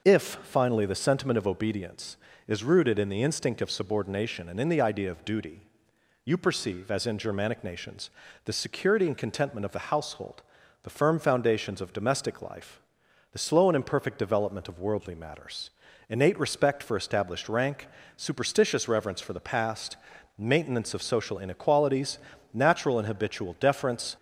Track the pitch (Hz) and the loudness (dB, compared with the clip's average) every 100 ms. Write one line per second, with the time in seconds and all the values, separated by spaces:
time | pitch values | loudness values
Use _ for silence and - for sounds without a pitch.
0 | 190 180 - - - 139 123 110 101 92 | 8 6 4 -14 -2 2 2 2 2 0
1 | - 135 135 117 98 90 110 104 87 - | 2 2 2 0 0 0 -2 -2 -8 -12
2 | - - - - - 107 117 180 135 104 | -16 -16 -20 -20 -4 -2 4 4 6 2
3 | 101 101 139 156 135 113 - - 98 107 | 0 0 0 0 -2 -2 -4 -4 -2 -2
4 | 95 98 110 - 85 92 156 160 117 104 | -2 -2 -4 -6 -8 -4 0 2 2 0
5 | 95 82 - 110 85 87 _ _ _ _ | -4 -4 -4 -4 -4 -16 _ _ _ _
6 | _ _ - 180 185 - 113 90 98 98 | _ _ -2 0 0 -2 -4 -6 -4 -2
7 | 120 104 113 98 107 117 101 87 - 98 | -2 -2 -2 -2 -2 -4 -8 -10 -12 -14
8 | - - - - - - - - 185 220 | -16 -16 -20 -12 -6 -6 -6 -2 2 2
9 | 175 123 113 - 143 110 101 98 - 151 | 2 0 -6 -2 -4 -2 -6 -6 -2 -2
10 | - - - - _ _ - _ - - | -2 -10 -12 -14 _ _ -20 _ -18 2
11 | 147 160 156 127 117 110 - 95 92 - | 4 4 4 4 4 2 -2 -8 -8 -2
12 | 110 135 117 - - - - - _ _ | 0 0 -2 -6 -14 -14 -16 -20 _ _
13 | _ _ _ - - 156 190 151 - 143 | _ _ _ -8 2 6 6 4 2 -2
14 | 135 - 101 107 104 95 87 85 98 104 | -2 -4 0 2 0 -4 -12 -6 -2 -2
15 | - 85 80 76 - - - _ - - | -4 -12 -14 -14 -14 -14 -14 _ -20 -20
16 | _ 110 147 202 135 - 143 139 - 104 | _ 4 4 4 -4 2 2 2 -4 -4
17 | - 107 92 85 - 113 135 139 - - | 0 -2 -2 -6 -4 -2 -2 -4 -16 -20
18 | - - - 139 117 - 214 123 - 110 | -20 -10 -8 -4 0 2 4 2 2 0
19 | 101 90 - 87 - 123 113 107 - - | 0 -8 -8 -10 -4 -2 -2 -4 -10 -14
20 | - - - - 110 147 151 123 104 98 | -20 -20 -20 -8 2 2 4 -2 -2 -6
21 | - 117 - 92 95 - - 147 143 135 | -2 -2 -2 -8 -8 -4 4 4 4 2
22 | 135 - - - _ 113 147 175 147 120 | -2 -10 -16 -20 _ 2 4 4 0 0
23 | 104 98 104 - 95 - 139 143 135 117 | -2 -2 -4 -4 -8 2 2 2 -2 -2
24 | - - | -8 -10